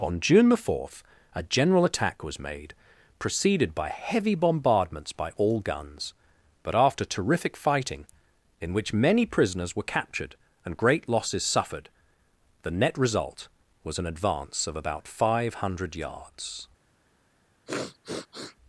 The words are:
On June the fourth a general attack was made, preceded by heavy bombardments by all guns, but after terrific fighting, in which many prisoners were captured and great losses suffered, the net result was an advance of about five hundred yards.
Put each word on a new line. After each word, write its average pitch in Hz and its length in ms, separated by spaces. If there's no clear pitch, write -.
On 87 180
June 214 300
the 240 80
fourth - 460
a 90 80
general 175 420
attack - 380
was 76 160
made, 73 340
preceded 139 560
by 76 140
heavy 214 440
bombardments 135 800
by 80 240
all 110 220
guns, 73 560
but - 100
after 127 320
terrific 143 500
fighting, 131 520
in 85 140
which 107 200
many 190 340
prisoners 92 480
were 104 80
captured - 520
and 85 100
great 131 320
losses 110 360
suffered, - 460
the 85 80
net 110 260
result 104 520
was - 160
an 90 80
advance 80 580
of 78 100
about 78 320
five 117 480
hundred 92 400
yards. - 720